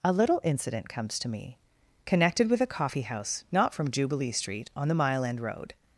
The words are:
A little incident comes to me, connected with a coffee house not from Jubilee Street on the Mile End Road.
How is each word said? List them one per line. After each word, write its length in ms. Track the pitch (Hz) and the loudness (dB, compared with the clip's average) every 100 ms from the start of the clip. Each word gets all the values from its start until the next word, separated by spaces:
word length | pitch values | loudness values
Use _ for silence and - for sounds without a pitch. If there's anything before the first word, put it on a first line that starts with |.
A 80 | 180 | 4
little 300 | 185 233 339 | 4 4 4
incident 460 | 165 139 - 113 - | 2 0 -2 -6 -6
comes 300 | - 110 - | -6 -6 -4
to 100 | 123 | -4
me, 300 | 107 101 - _ _ _ _ - | -6 -10 -18 _ _ _ _ 0
connected 420 | 180 170 - 220 | 4 4 4 2
with 100 | 233 | 4
a 60 | |
coffee 380 | 254 - 143 143 | 0 0 -2 -2
house 400 | 117 110 104 - - | -4 -6 -6 -8 0
not 240 | 113 113 | 2 2
from 200 | - 147 | 0 -2
Jubilee 400 | 131 139 143 127 | 0 0 -2 -2
Street 400 | - - 104 - - | -4 -6 -8 -8 -4
on 120 | 147 | 0
the 60 | |
Mile 300 | 165 139 135 | 2 2 0
End 160 | 123 120 | -2 -2
Road. 340 | 113 - - - _ | -6 -6 -12 -14 _